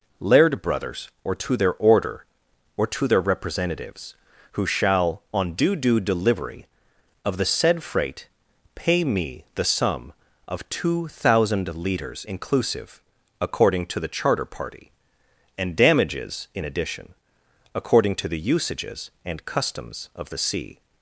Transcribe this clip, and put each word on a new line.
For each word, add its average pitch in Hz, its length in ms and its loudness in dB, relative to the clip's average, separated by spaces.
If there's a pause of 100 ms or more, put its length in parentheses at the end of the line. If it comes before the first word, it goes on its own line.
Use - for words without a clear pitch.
(180)
Laird 131 420 4
Brothers, 67 480 -4 (140)
or 95 120 -2
to - 200 -2
their 98 200 2
order, 107 500 4 (500)
or 107 120 0
to - 200 -4
their 110 140 4
representatives, - 960 -4 (380)
who 101 120 -2
shall 92 560 2 (100)
on 92 220 0
due 147 220 0
due 127 240 2
delivery 92 680 -2 (580)
of 95 140 -2
the 98 80 0
said 165 380 0
freight - 440 -4 (460)
pay 175 300 2
me 90 500 -2
the 92 100 -2
sum 76 480 -2 (360)
of - 220 -8
two 170 400 -2
thousand 107 580 2
liters 82 580 -6
inclusive, - 800 -4 (400)
according 90 460 2
to - 120 -6
the 80 100 -4
charter 107 360 0
party, - 480 -12 (640)
and 90 200 -4
damages 90 800 2
in 87 100 -6
addition, 73 520 -8 (580)
according 101 420 4
to - 120 -6
the 80 120 -4
usages 87 680 -4 (160)
and 82 200 -8
customs - 680 -6
of - 160 -12
the - 80 -8
sea. - 420 -6 (220)